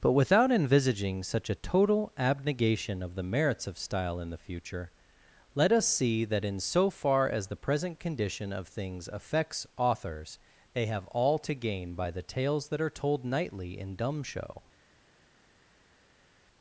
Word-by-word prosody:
But - - +5
without 195 - +7
envisaging 130 - +4
such 110 +5 -3
a - - -1
total 210 +3 +3
abnegation 125 -7 +1
of 90 -1 -8
the 95 0 -5
merits 125 +6 +1
of 95 -4 -8
style 90 -3 -3
in 85 -1 -7
the 85 - -8
future, 90 0 -9 0.6
let 145 +8 +4
us 230 -1 +6
see 115 -3 +3
that 105 -1 -1
in 100 -2 -3
so 175 - +3
far 135 -6 +2
as 105 -3 -2
the - - -7
present 160 +4 -2
condition 105 - -3
of 95 -3 -6
things 95 -4 -8
affects 155 +9 -3
authors 95 -11 -1 0.3
they 120 -3 0
have 105 -4 -4
all 130 +6 +3
to 150 0 -4
gain 100 -9 -5
by 90 0 -3
the 90 +1 -7
tales 145 +5 -1
that 150 0 -2
are 160 - +1
told 145 -2 -1
nightly 100 - -4
in 95 0 -9
dumb 140 +8 -3
show. 130 - -9
115 Hz, 165 wpm, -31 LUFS, 95-145 Hz, 0.6 s, without